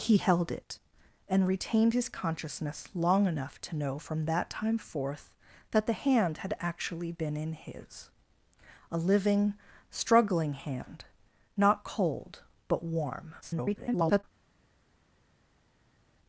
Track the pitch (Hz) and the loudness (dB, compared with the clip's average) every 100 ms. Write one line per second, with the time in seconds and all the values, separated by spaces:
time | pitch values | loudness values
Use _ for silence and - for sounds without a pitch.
0 | - 208 - 175 165 - _ - _ _ | 6 4 6 2 0 -6 _ -18 _ _
1 | - _ - 196 185 190 - 220 226 240 | -20 _ 0 2 2 0 0 2 4 2
2 | - - 170 165 147 - 151 - - 175 | -2 -4 -4 -4 -8 -6 -6 -8 -10 -2
3 | 170 196 196 156 135 - - 151 143 139 | 2 4 2 0 -6 -10 -8 -4 -4 -4
4 | - 160 156 165 - - 214 226 - 151 | -4 -4 0 -2 -2 -4 -2 -2 -4 -6
5 | 135 147 - _ - - _ 214 214 214 | -4 -6 -14 _ -20 -20 _ 0 0 -2
6 | 277 254 180 156 175 - 175 - - 165 | 2 2 2 -2 -6 -4 -4 -6 -8 -6
7 | 170 170 156 151 156 156 - - - - | -6 -4 -4 -2 -4 -6 -10 -14 -14 -18
8 | - _ _ _ _ _ - - _ 170 | -20 _ _ _ _ _ -20 -20 _ -2
9 | 170 202 196 202 202 202 - - _ - | 4 4 4 4 2 -2 -16 -20 _ -10
10 | - 226 208 170 156 135 151 127 - 175 | 4 6 6 0 0 -4 -6 -6 -8 -14
11 | - _ _ _ _ - 202 214 - - | -20 _ _ _ _ 2 4 4 -4 0
12 | 175 120 - - _ _ _ 170 165 160 | 2 0 -8 -20 _ _ _ -2 0 -2
13 | 143 - 156 - - 165 123 208 - 208 | -2 -6 -10 -16 -8 -4 -2 -4 -2 0
14 | 160 202 - _ _ _ _ _ _ _ | 2 2 0 _ _ _ _ _ _ _
15 | _ _ _ _ _ _ _ _ _ _ | _ _ _ _ _ _ _ _ _ _
16 | _ _ | _ _